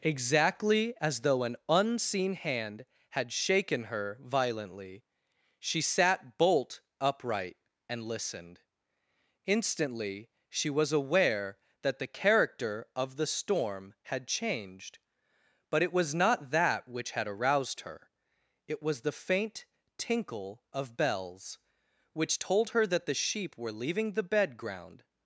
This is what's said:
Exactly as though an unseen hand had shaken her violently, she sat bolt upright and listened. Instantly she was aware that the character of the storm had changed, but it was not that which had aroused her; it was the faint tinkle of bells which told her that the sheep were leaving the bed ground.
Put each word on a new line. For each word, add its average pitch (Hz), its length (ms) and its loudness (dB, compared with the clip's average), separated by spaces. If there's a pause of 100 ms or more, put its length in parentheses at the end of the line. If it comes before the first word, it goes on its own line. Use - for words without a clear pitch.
Exactly 160 960 4
as 151 220 -2
though 131 220 4
an 120 120 -2 (140)
unseen 196 640 2
hand 117 520 -4 (260)
had 120 200 -2
shaken 190 540 0
her 104 360 -6
violently, 107 840 -2 (560)
she - 220 -2
sat 180 560 2
bolt 165 440 4 (180)
upright 110 580 -2 (300)
and 117 200 -6
listened. 87 540 -8 (840)
Instantly 120 840 -2 (200)
she - 200 -2
was 143 220 2
aware 135 680 2 (260)
that 135 160 -2
the 131 80 -4
character 135 880 2
of 131 200 -2
the 147 120 0
storm 101 680 -2 (120)
had 135 220 -6
changed, 104 720 -6 (680)
but 156 140 4
it 170 100 0
was 165 220 2
not 175 360 2
that 147 360 2
which 120 240 -6
had 110 160 -2
aroused 123 540 0
her; - 280 -14 (560)
it 156 160 -6
was 147 200 -2
the 147 100 0
faint 202 540 -2 (340)
tinkle 113 640 -4 (100)
of 131 240 -6
bells 95 640 -2 (540)
which 156 260 -2
told 214 320 0
her 220 160 2
that 175 180 0
the 147 80 -2
sheep 185 420 -4
were 117 160 -6
leaving 170 420 -2
the 208 100 -2
bed 180 340 0
ground. 92 460 -10 (220)